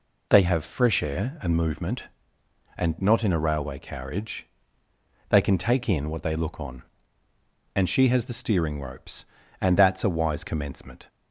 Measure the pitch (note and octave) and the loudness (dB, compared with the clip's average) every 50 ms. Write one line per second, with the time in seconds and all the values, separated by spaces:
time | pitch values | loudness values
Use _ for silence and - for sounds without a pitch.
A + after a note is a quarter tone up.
0 | _ _ _ _ _ _ - G#2 F#2 F2 F2+ D#2+ D#2 - - - B2+ A#2+ - - | _ _ _ _ _ _ 4 4 6 4 2 0 -2 -6 -2 0 0 2 2 0
1 | - D2 C#2 D#2+ G2+ C3 C#3+ C3+ - F2 E2 E2 E2 D#2+ D2 - E2+ F2 B2 - | -2 -2 -2 -2 -4 -4 -6 -4 -2 0 2 2 2 0 -2 -2 -4 -4 -4 -6
2 | - - _ _ _ _ _ _ _ _ _ _ _ _ _ - - E2+ D#2+ - | -8 -16 _ _ _ _ _ _ _ _ _ _ _ _ _ -2 -2 -2 -2 0
3 | F#2+ G2 A2+ G#2+ A#2 G2+ F2 D#2+ D#2 D#2 D#2 D2+ C#2+ D2 C#2 C2+ - - - C2 | 2 2 2 2 2 0 0 2 2 0 0 0 -2 -4 -8 -10 -12 -12 -10 -10
4 | C2 C2+ C#2+ G2 A2 - - - - _ _ _ _ _ _ _ _ _ _ _ | -8 -6 -6 -6 -6 -6 -12 -14 -14 _ _ _ _ _ _ _ _ _ _ _
5 | _ _ _ _ _ _ - G#2 - - G2 E2+ - - B2 C3 - - F2+ D2 | _ _ _ _ _ _ 2 4 4 4 0 0 2 0 0 0 2 0 0 0
6 | C#2+ D2+ D#2 F2 - E2 D#2 D#2+ E2 D#2 - - D2+ C2 B1+ B1+ - _ _ _ | 0 -4 -6 -4 -4 -4 -2 -2 -2 -4 -4 -8 -8 -8 -10 -14 -18 _ _ _
7 | _ _ _ _ _ _ _ _ _ _ _ _ _ _ _ G2 F#2+ - - C3+ | _ _ _ _ _ _ _ _ _ _ _ _ _ _ _ 0 0 2 4 2
8 | C3 A#2+ B2 B2+ A#2+ - A#2 - - - G#2+ F2+ E2 D#2 D2 D2 C#2 B1+ B1+ - | 4 4 4 0 0 -2 -4 -4 0 0 2 2 2 0 -2 -4 -6 -8 -10 -12
9 | _ - - - - _ _ _ _ _ _ _ A2 F#2+ F2+ F#2 G2 F#2 - - | _ -10 -10 -10 -10 _ _ _ _ _ _ _ 2 2 6 6 6 4 4 2
10 | - G2+ E2 E2 D#2+ D#2+ D2+ D2 - - E2 D#2 D2 C#2+ C2+ - - B1+ B1+ - | -2 0 0 0 0 0 0 -2 -4 -4 -4 -4 -4 -6 -8 -10 -14 -14 -16 -18
11 | - _ _ _ _ _ | -20 _ _ _ _ _